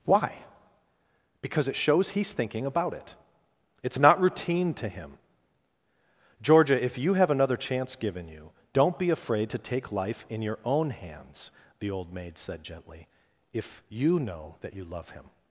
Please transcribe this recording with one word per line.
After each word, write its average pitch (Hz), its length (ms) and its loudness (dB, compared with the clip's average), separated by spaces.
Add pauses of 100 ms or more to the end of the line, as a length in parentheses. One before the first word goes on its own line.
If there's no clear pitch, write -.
"Why?" 196 400 2 (960)
"Because 135 260 0
it 135 80 -4
shows 170 340 4
he's 202 240 -2
thinking 113 320 -4
about 165 280 -2
it. - 220 -14 (680)
It's 127 160 -4
not 156 220 8
routine 180 540 0
to 113 140 -6
him. 76 280 -12 (1200)
Georgia, 139 420 6
if 123 140 -2
you 147 180 0
have 185 140 4
another 135 280 2
chance 127 380 -4
given 90 320 -6
you, 78 240 -18 (220)
don't 160 240 4
be 180 120 0
afraid 113 420 0
to - 80 -6
take 127 340 -6
life 101 380 -4
in 110 120 -6
your 110 220 -4
own 147 280 0
hands," 73 600 -14 (280)
the 101 120 -4
old 90 220 -8
maid 87 240 -10
said 82 280 -10
gently, 80 460 -16 (440)
"if - 360 -8
you 147 300 2
know 80 420 -8
that - 140 -10
you 95 100 -10
love 85 260 -10
him." 67 200 -18 (200)